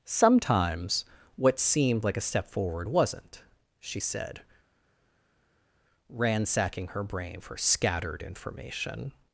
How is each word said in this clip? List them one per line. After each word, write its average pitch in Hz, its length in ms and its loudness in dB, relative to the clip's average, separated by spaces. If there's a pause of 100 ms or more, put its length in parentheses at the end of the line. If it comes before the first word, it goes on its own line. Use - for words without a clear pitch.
"Sometimes 92 1000 4 (300)
what 131 240 4
seemed 123 440 2
like 101 140 0
a 117 40 -4
step - 280 -2
forward 90 400 -4
wasn't," - 560 0 (380)
she - 200 -8
said, - 440 -6 (1700)
ransacking 107 800 0
her 104 160 -6
brain 87 380 -6
for - 160 -12
scattered 87 680 0
information. - 880 -8 (220)